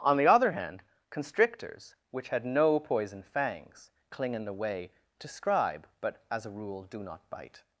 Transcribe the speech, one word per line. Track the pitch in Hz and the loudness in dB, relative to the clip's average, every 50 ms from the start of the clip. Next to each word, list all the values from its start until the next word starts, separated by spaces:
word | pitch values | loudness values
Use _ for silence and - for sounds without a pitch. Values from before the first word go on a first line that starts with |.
| - | 6
On | 139 143 | 4 4
the | 143 143 | 6 8
other | 165 208 240 254 214 | 8 8 8 6 4
hand, | 156 117 90 78 85 98 - _ _ _ _ _ | 0 -2 -6 -8 -10 -14 -18 _ _ _ _ _
constrictors, | - 147 143 - - - 220 233 - - - - - - - - - _ _ _ | -8 -8 -8 -4 4 4 4 4 2 -10 -12 -12 -12 -14 -20 -20 -20 _ _ _
which | - 127 - - | -8 -8 -6 -4
had | 131 120 117 | -4 -4 -2
no | 123 127 143 156 160 151 151 | 0 2 4 4 4 4 2
poison | 151 - 143 110 107 101 101 98 | 0 0 0 0 0 -2 -8 -14
fangs, | 95 _ _ 143 139 123 98 80 69 58 - - - _ _ _ _ _ | -16 _ _ -2 -2 -2 -4 -8 -14 -20 -20 -20 -20 _ _ _ _ _
cling | - - 135 123 120 | -8 -6 -4 -4 -4
in | 110 110 | -4 -6
the | 104 98 | -8 -6
way | 95 107 107 101 92 87 90 _ _ _ _ _ _ | -4 -4 -4 -4 -4 -8 -10 _ _ _ _ _ _
describe, | - 151 - - - 202 202 175 120 87 76 78 78 _ _ _ | -16 -16 -14 -4 -2 0 2 2 2 0 -2 -6 -14 _ _ _
but | - 110 - - _ _ | -6 -6 -6 -6 _ _
as | 113 113 110 | -6 -6 -6
a | 110 | -8
rule | 101 104 107 101 98 95 95 | -10 -8 -8 -8 -8 -10 -10
do | 95 - 107 101 | -10 -10 -10 -10
not | 92 80 82 _ _ | -10 -12 -14 _ _
bite. | - - 71 - - - _ _ _ _ | -14 -14 -14 -16 -20 -20 _ _ _ _